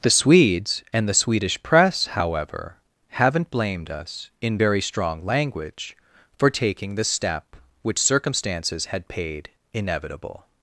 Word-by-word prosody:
The 120 - +4
Swedes 115 - +6
and 110 -1 0
the 100 - -1
Swedish 105 -4 +2
Press, 175 +3 +5
however, 80 -3 -5 0.3
haven't 160 +7 +1
blamed 100 -9 -4
us - - -11
in 115 -2 -2
very 105 -2 +2
strong 90 -5 -4
language 125 - -4 0.4
for 140 - +5
taking 105 -6 -4
the 110 - -2
step 110 - -3 0.2
which - - -2
circumstances 100 - 0
had 95 -2 -8
paid 80 -4 -8 0.2
inevitable. 100 -6 -7
105 Hz, 130 wpm, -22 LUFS, 90-125 Hz, 0.4 s, Swedes